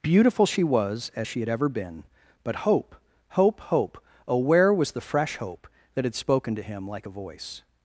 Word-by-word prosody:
Beautiful 210 Hz, +6 st, +6 dB
she 185 Hz, -, +1 dB
was, 115 Hz, -6 st, 0 dB
as 110 Hz, -1 st, -5 dB
she 120 Hz, -, -5 dB
had 115 Hz, -, -4 dB
ever 130 Hz, +6 st, +1 dB
been, 90 Hz, -, -8 dB, 0.4 s
but -, -, -4 dB
Hope, -, -, +1 dB, 0.3 s
Hope, 200 Hz, +3 st, +3 dB
Hope, -, -, -2 dB, 0.3 s
oh 125 Hz, -, +1 dB
where 170 Hz, +9 st, +6 dB
was 155 Hz, -9 st, +1 dB
the 120 Hz, -, -7 dB
fresh 145 Hz, +4 st, -2 dB
Hope -, -, -10 dB, 0.3 s
that 130 Hz, -, -1 dB
had 125 Hz, -3 st, -2 dB
spoken 130 Hz, -3 st, 0 dB
to 105 Hz, -, -6 dB
him 100 Hz, -2 st, -10 dB
like 105 Hz, +1 st, -10 dB
a -, -, -10 dB
voice! 95 Hz, -10 st, -12 dB
125 Hz, 200 wpm, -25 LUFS, 105-160 Hz, 0.4 s, Beautiful